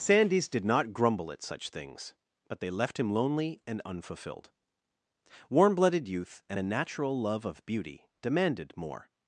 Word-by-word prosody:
Sandys 200 Hz, -3 st, +6 dB
did 120 Hz, -5 st, -2 dB
not 110 Hz, -1 st, +3 dB
grumble 110 Hz, -8 st, +2 dB
at -, -, -13 dB
such -, -, -7 dB
things, 70 Hz, -, -12 dB, 0.3 s
but -, -, -9 dB
they 90 Hz, -, -5 dB
left 120 Hz, +10 st, -2 dB
him 110 Hz, -6 st, +1 dB
lonely 150 Hz, +8 st, 0 dB
and 110 Hz, -3 st, -6 dB
unfulfilled. 90 Hz, -3 st, -11 dB, 1.0 s
Warm 195 Hz, +9 st, +7 dB
blooded 180 Hz, -4 st, +4 dB
youth 90 Hz, -2 st, -7 dB
and 100 Hz, 0 st, -3 dB
a 95 Hz, -, -2 dB
natural 135 Hz, -, -1 dB
love 110 Hz, -1 st, -2 dB
of -, -, -8 dB
beauty 95 Hz, -11 st, -6 dB
demanded -, -, 0 dB
more. -, -, -10 dB
115 Hz, 160 wpm, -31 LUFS, 100-155 Hz, 1.0 s, Warm